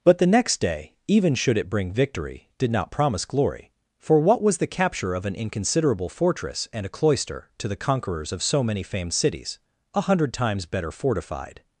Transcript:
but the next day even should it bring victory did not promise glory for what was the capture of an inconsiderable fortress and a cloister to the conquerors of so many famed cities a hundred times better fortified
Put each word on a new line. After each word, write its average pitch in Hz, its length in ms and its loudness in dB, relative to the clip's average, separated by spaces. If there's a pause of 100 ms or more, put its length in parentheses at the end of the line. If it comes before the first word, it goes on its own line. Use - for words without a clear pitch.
but 180 140 8
the 180 100 4
next 226 320 4
day 78 360 -4 (120)
even 185 280 4
should 117 220 2
it 92 120 -2
bring 95 240 -2
victory 80 640 -4
did 123 140 0
not 107 180 0
promise 135 360 -2
glory 110 460 -2 (280)
for 156 200 4
what 190 220 4
was 208 160 2
the - 80 0
capture 180 480 -2
of 90 140 -4
an 98 80 -4
inconsiderable 107 760 -2
fortress - 640 -2
and 107 120 -6
a 95 40 -8
cloister - 600 -2 (100)
to - 80 -6
the 101 80 -2
conquerors 95 560 -4
of 92 100 -6
so 143 220 0
many 107 180 -2
famed 87 320 -6
cities 80 460 -4 (340)
a 196 80 0
hundred 170 320 0
times 101 320 -2
better 85 260 -4
fortified 80 680 -4 (200)